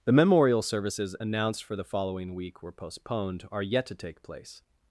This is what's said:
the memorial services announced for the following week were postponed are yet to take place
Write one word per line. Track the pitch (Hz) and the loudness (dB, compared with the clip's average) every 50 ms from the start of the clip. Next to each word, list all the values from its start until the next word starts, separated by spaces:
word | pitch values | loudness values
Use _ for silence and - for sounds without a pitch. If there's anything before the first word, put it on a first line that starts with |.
| _ | _
the | - | 6
memorial | 123 139 160 196 190 165 143 127 120 113 107 | 6 6 8 8 8 6 6 6 4 2 2
services | - 117 104 98 104 - - 104 95 90 - | 0 -4 -2 -2 -4 -4 -4 -6 -6 -6 -8
announced | 113 107 107 107 110 110 107 - - | -6 -4 -2 0 0 -2 -2 -4 -8
for | _ 107 | _ -8
the | 98 | -8
following | 92 - - 98 98 95 92 95 92 92 | -6 -4 -4 -4 -2 -2 -4 -6 -8 -8
week | 90 90 90 90 _ - | -8 -8 -10 -10 _ -14
were | - 87 | -16 -16
postponed | 87 - 85 85 - - _ - 123 110 98 95 92 87 - 98 | -14 -12 -14 -14 -14 -16 _ -6 -4 -4 -4 -4 -6 -8 -10 -8
are | - 104 98 | -6 -6 -4
yet | 98 117 127 127 | -2 -2 -2 -2
to | - 98 | -4 -12
take | - - 85 78 _ | -12 -14 -14 -14 _
place | _ - 80 - - - - - _ _ _ _ _ _ | _ -16 -16 -16 -16 -18 -20 -20 _ _ _ _ _ _